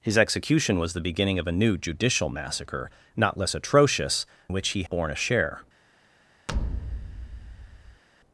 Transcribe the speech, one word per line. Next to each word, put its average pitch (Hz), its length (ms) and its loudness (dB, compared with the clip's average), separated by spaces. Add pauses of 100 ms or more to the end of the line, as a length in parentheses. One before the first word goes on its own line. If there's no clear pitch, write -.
His 107 160 2
execution 110 600 4
was 85 140 -2
the 87 80 -4
beginning 92 360 0
of 82 100 -2
a 87 40 -2
new 98 260 4
judicial 87 520 0
massacre 67 600 -8 (260)
not 107 220 2
less 92 160 -2
atrocious 135 720 2 (260)
which 95 180 -2
he 95 200 -2
borne 82 220 -2
a - 40 -6
share. - 480 0 (2750)